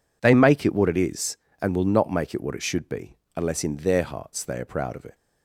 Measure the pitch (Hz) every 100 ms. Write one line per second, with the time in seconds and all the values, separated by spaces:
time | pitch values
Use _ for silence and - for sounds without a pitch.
0 | _ _ 120 123 135 147 107 104 92 85
1 | 90 - - - _ _ 101 90 95 107
2 | - 87 76 - 71 67 - 87 73 -
3 | - _ _ - 85 82 82 73 87 90
4 | 78 55 - - - 62 64 76 65 58
5 | - _ _ _